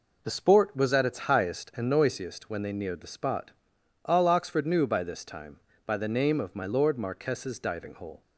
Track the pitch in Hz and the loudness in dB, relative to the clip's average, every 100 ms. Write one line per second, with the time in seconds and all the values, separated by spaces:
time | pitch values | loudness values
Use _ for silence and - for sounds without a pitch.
0 | _ _ - - - 208 196 135 131 135 | _ _ -10 0 6 6 6 0 2 4
1 | 127 - - 131 90 82 - - 120 147 | 2 -2 2 2 2 -4 -10 -4 0 4
2 | 143 - 87 - - 104 104 101 98 85 | 4 0 -10 -12 -8 -6 -4 -4 -4 -6
3 | - - 139 113 - _ _ _ _ _ | -10 -6 -4 -4 -8 _ _ _ _ _
4 | - 175 175 170 - 160 143 175 131 104 | 0 4 4 2 0 -2 0 0 2 0
5 | 87 80 - 80 76 69 _ _ - 104 | -2 -8 -12 -12 -14 -18 _ _ -6 -4
6 | 107 117 143 151 98 98 95 123 147 127 | -2 0 0 0 -4 -6 -2 2 2 0
7 | 95 92 - 123 135 117 107 85 78 - | -4 -6 -6 -6 -6 -6 -6 -6 -10 -14
8 | 85 - _ | -14 -14 _